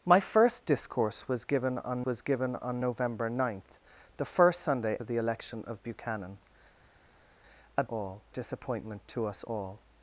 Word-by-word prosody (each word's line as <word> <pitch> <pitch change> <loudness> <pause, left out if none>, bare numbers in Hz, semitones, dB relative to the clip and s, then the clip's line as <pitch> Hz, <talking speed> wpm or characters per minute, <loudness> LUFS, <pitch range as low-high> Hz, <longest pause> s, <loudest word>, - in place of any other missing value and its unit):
My 180 +1 +9
first 225 +4 +5
discourse 115 - +1
was 125 -2 -1
given 130 -2 +1
on 125 0 -3
was 125 -2 -2
given 130 -2 0
on 125 0 -4
November 120 -2 -1
ninth, 115 -5 -3 0.4
the - - -2
first 175 0 +6
Sunday 125 -10 +1
the 120 0 -4
election 115 -1 -2
of 115 -3 -9
Buchanan, 110 -4 -7 1.4
a - - +3
all 100 -3 -7
disappointment 105 -2 -5
to 115 -3 -1
us 105 - -5
all. 105 -3 -7
120 Hz, 145 wpm, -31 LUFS, 110-130 Hz, 1.4 s, My